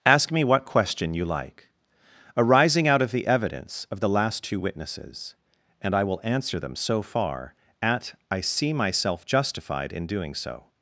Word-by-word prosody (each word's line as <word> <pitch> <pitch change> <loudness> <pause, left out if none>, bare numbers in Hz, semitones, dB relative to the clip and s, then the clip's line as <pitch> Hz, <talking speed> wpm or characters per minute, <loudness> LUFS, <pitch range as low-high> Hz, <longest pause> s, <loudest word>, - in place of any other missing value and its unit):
Ask 145 +4 +7
me 160 -1 +3
what 135 0 +4
question 80 0 0
you 85 +2 -2
like, 75 -6 -7 0.7
arising 145 +7 +6
out 140 -2 +6
of 130 - -2
the 125 -1 -2
evidence 120 -4 -1
of - - -7
the 110 - +1
last 105 +2 0
two 105 - -4
witnesses, 95 0 -8 0.5
and 100 - -2
I 100 0 +3
will 95 -1 -3
answer 115 -5 -2
them 65 -4 -9
so 110 - 0
far 65 -9 -4 0.3
at - - 0 0.2
I 95 -1 -1
see 150 +11 0
myself 90 - 0
justified 130 - -1
in 85 -1 -6
doing 90 -7 -5
so. - - -8
105 Hz, 170 wpm, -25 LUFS, 90-130 Hz, 0.7 s, Ask